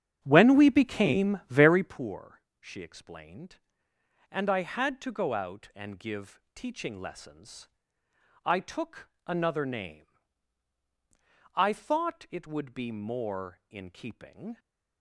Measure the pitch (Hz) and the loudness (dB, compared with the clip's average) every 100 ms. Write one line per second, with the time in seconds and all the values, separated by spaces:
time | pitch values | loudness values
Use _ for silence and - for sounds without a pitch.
0 | _ _ 135 151 233 277 294 294 247 - | _ _ 8 10 10 8 8 6 2 0
1 | 196 196 202 202 _ 127 151 180 - - | 2 2 0 -4 _ 6 6 6 -2 -10
2 | 117 87 - _ _ _ - 101 82 - | -10 -10 -16 _ _ _ -18 -16 -16 -18
3 | - 82 78 95 180 - _ _ _ _ | -18 -18 -18 -18 -20 -20 _ _ _ _
4 | _ _ _ 190 202 190 175 - 277 262 | _ _ _ -6 -2 -2 -4 -4 -4 -4
5 | 262 214 170 107 92 101 - - 104 95 | -10 -4 -2 -2 -6 -12 -20 -14 -14 -10
6 | 110 104 101 - _ - 247 240 151 98 | -8 -8 -10 -20 _ -14 -12 -10 -12 -10
7 | 90 - - 73 101 - - _ _ _ | -12 -14 -20 -20 -20 -20 -20 _ _ _
8 | _ _ _ _ - 180 - - 320 - | _ _ _ _ -4 -4 -4 -10 -10 -12
9 | - _ - 175 170 151 135 120 90 78 | -20 _ -8 -4 -2 -4 -6 -8 -10 -16
10 | 76 _ _ _ _ _ _ _ _ _ | _ _ _ _ _ _ _ _ _ _
11 | _ _ _ _ _ - 196 208 - 311 | _ _ _ _ _ -2 0 -2 -2 -2
12 | 339 - - 175 156 151 139 123 120 107 | -2 -8 -14 -14 -8 -8 -8 -10 -8 -8
13 | 104 123 107 95 92 - _ 104 92 - | -8 -6 -6 -6 -8 -16 _ -16 -16 -14
14 | 120 - 69 90 180 233 _ _ _ _ | -16 -16 -20 -16 -16 -16 _ _ _ _